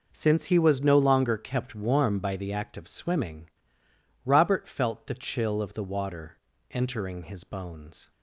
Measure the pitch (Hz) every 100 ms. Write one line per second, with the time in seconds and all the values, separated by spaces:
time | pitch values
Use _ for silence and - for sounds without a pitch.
0 | _ - 156 156 - 175 160 135 143 143
1 | 139 131 123 110 - 131 123 107 107 143
2 | 123 101 98 95 98 104 101 - 82 -
3 | - 175 90 78 80 _ _ _ _ _
4 | _ _ 127 143 160 - - - 120 110
5 | - 127 - - 113 104 101 - 95 98
6 | 98 85 80 _ _ _ _ 123 123 120
7 | 95 90 80 95 - 98 90 82 76 -
8 | - _